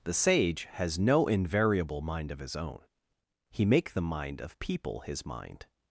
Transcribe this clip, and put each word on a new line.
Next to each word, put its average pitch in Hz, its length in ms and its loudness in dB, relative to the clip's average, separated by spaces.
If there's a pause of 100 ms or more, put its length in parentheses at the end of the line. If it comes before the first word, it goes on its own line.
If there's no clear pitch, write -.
The 87 100 -4
sage 107 580 2
has 85 260 -2
no 127 300 4
invariable 95 720 2
mind 80 300 -4
of 69 80 -8
his 67 160 -10
own; 78 240 -6 (720)
he 107 140 0
make 131 280 4
the 95 80 -2
mind 73 400 -4
of - 180 -12
people 60 420 -6
his - 240 -8
mind. 50 420 -12 (240)